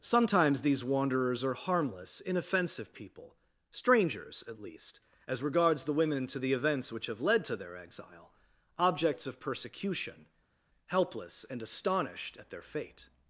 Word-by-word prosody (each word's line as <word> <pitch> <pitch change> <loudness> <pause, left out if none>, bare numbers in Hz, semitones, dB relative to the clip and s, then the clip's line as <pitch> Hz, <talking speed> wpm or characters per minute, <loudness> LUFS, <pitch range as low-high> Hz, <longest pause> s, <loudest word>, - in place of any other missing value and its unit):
Sometimes 180 - +5
these 140 -3 +3
wanderers 130 -1 +1
are 135 -1 +1
harmless, 135 - -1
inoffensive 185 0 0
people, - - -17 0.3
strangers 225 - +3
at 115 -2 -12
least, 105 - -8 0.3
as 130 0 -3
regards 160 0 +3
the 150 - -2
women 150 -4 +1
to 135 +2 0
the 130 +1 0
events 135 -1 +1
which 115 -1 -5
have - - -7
led - - +4
to - - -1
their 90 +1 -12
exile, 90 -1 -10 0.5
objects 170 -5 +2
of 130 -1 -9
persecution, 135 - -3 0.6
helpless - - 0
and 125 -3 -9
astonished 190 - 0
at - - -21
their - - -11
fate. - - -10
140 Hz, 145 wpm, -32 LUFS, 130-175 Hz, 0.6 s, Sometimes